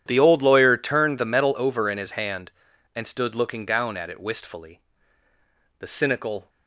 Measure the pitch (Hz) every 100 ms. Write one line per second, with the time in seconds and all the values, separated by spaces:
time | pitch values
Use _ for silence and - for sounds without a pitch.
0 | - 123 160 160 135 135 131 120 - 147
1 | 151 135 113 123 139 139 131 120 104 101
2 | 98 - 104 95 90 _ _ _ _ 117
3 | 113 - 120 113 120 113 101 110 120 95
4 | 85 - 101 113 - 87 80 82 _ _
5 | _ _ _ _ _ _ _ _ 92 -
6 | 143 123 113 101 _ _